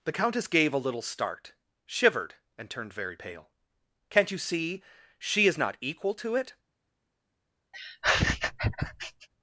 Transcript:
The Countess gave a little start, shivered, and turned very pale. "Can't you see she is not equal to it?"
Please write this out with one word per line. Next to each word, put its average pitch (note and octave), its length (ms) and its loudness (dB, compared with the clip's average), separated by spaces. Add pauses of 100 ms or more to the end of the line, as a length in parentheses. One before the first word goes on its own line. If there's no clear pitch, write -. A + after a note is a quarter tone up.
The D#3+ 80 -2
Countess A#3 360 0
gave D#3 260 4
a C#3 60 2
little A#2+ 240 -2
start, - 500 -6 (320)
shivered, B2+ 500 2 (220)
and A2 140 -14
turned A2 200 -8
very F#2 240 -4
pale. E2+ 360 -14 (580)
"Can't G3 240 2
you F#3+ 60 -6
see E3+ 440 -4 (360)
she - 280 2
is E3+ 120 6
not A2 240 0
equal D#3+ 320 -4
to A#3 220 -4
it?" C4 180 -4 (3000)